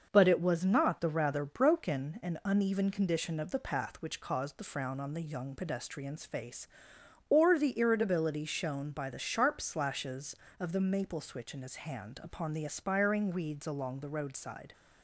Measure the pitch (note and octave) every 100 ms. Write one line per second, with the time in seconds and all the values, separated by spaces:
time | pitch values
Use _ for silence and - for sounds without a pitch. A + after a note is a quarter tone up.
0 | _ G3+ F#3 F3+ F3 E3 F#3 A#3+ D#4 -
1 | E3 D#3 D3 C#3+ D3 - C4+ E4+ - C3+
2 | C#3 D#3+ F3 E3 G3 G3+ G3 G3 G3 G3
3 | F#3 E3 - D#3+ D#3+ C4 - C#3 A#2 -
4 | D#3+ - - C#3+ C#3+ - G3+ D3 C3 C3+
5 | C#3 D#3+ D#3 D3 C3+ C3+ E3 B2 - -
6 | C#3 D3+ - C3+ A#2+ - - - - -
7 | - - _ D4 E4+ E4 C#4 A#3 A#3 A3
8 | G#3 E3+ D#3+ D3+ D3+ - E3 C#3 D3 D3
9 | C3+ C3+ - - C4+ C#4+ - D#3+ C#3 -
10 | C#3+ C3 D3 - - - F3 F#3+ F#3+ G3
11 | F#3+ D#3+ - C3 - C#3+ B2+ - D#3+ B2
12 | G2+ C3 E3 - D#3+ D#3 D3+ - - F#3+
13 | G3+ G#3 G#3 F3+ D#3 D3 D#3+ C#3+ C3 C3
14 | C#3+ D3+ C#3+ C3 B2+ - - - _ -